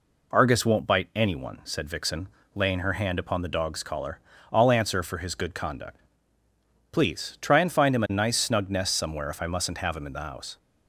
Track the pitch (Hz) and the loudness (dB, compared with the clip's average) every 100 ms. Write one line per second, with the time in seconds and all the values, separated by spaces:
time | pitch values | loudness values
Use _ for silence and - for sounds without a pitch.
0 | _ _ _ 107 123 120 113 110 - 95 | _ _ _ 4 6 4 4 2 4 2
1 | - 107 107 76 64 50 - - 76 80 | 2 -2 0 -2 -8 -12 -10 -8 -6 -6
2 | - 80 92 _ _ 101 95 92 92 101 | -4 -6 -8 _ _ 0 0 2 -2 -2
3 | 101 90 87 90 87 82 80 78 - 76 | -2 -2 -2 -4 -2 -2 -2 -6 -8 -6
4 | 69 - _ - - 110 123 120 104 95 | -6 -10 _ -20 -2 4 6 6 2 -2
5 | 85 90 90 - 87 - 85 69 - _ | -2 -6 -6 -6 -6 -6 -8 -8 -14 _
6 | _ _ _ _ _ _ _ _ _ - | _ _ _ _ _ _ _ _ _ 0
7 | 117 - - - - 147 180 - 139 127 | 0 -2 -12 -12 4 4 6 4 4 4
8 | 104 98 110 117 - 110 95 98 92 - | 2 2 2 0 0 0 0 -2 0 -2
9 | 82 76 73 73 85 87 - 85 90 80 | -4 -4 -6 -4 -4 -2 -4 -4 -4 -4
10 | 73 69 76 65 - - _ _ | -8 -8 -10 -10 -14 -16 _ _